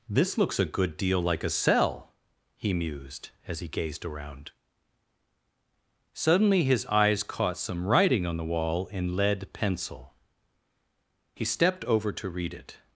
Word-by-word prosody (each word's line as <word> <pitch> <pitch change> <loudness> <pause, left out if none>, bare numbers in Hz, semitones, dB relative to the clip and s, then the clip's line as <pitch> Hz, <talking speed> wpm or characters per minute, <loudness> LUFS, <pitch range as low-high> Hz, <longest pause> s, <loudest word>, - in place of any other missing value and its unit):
"This 150 - +2
looks 205 - +1
a 95 - +4
good 85 0 -2
deal 95 -1 +1
like 85 -2 -1
a - - 0
cell," - - +2 0.5
he 100 - -2
mused 75 -6 -6 0.2
as 85 -2 -5
he 85 - -7
gazed 80 -1 -5
around. 75 -3 -9 1.6
Suddenly 190 +2 +4
his 130 -6 +2
eyes 105 0 +4
caught 90 -3 -2
some 90 -1 -4
writing 120 - +4
on 85 -1 -3
the 80 - -5
wall 80 +2 -2
in 90 -3 -4
lead 100 0 0
pencil. 95 -5 -4 1.2
He - - -4
stepped 185 +2 +2
over 110 -2 +1
to 95 - -6
read 90 -1 -5
it. - - -15
95 Hz, 150 wpm, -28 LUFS, 85-105 Hz, 1.6 s, a